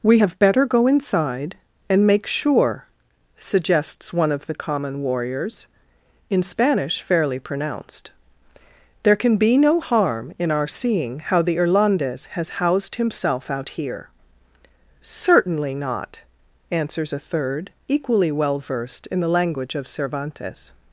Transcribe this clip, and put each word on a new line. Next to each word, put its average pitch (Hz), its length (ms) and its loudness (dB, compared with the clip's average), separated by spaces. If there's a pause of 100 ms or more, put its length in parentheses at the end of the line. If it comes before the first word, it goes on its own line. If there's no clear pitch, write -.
"We 226 160 6
have 208 220 2
better 202 260 6
go 240 220 4
inside, 160 680 0 (320)
and 202 180 6
make 208 180 4
sure?" 202 640 2 (500)
suggests - 760 -2
one 165 180 2
of 143 160 -4
the 156 80 -4
common 143 480 -4
warriors, 127 640 -4 (640)
in 185 120 2
Spanish 202 640 0
fairly 147 380 0
pronounced. - 720 -8 (920)
"There 208 140 4
can 233 180 2
be 220 220 4
no 294 240 4
harm 160 600 -2
in 175 120 -2
our 151 180 0
seeing 151 520 -4
how 180 200 0
the 165 160 0
Irlandes 175 680 0
has - 340 -8
housed 185 380 0
himself 160 560 -2
out 135 180 -6
here?" 127 400 -8 (920)
"Certainly 160 760 2
not!" 127 460 -6 (500)
answers 156 400 -2
a 147 80 -6
third, 147 500 -4 (180)
equally 233 440 2
well 143 260 0
versed 127 500 -8
in 185 120 -2
the 170 80 0
language 165 480 -2
of 139 100 -6
Cervantes. 139 840 -8 (220)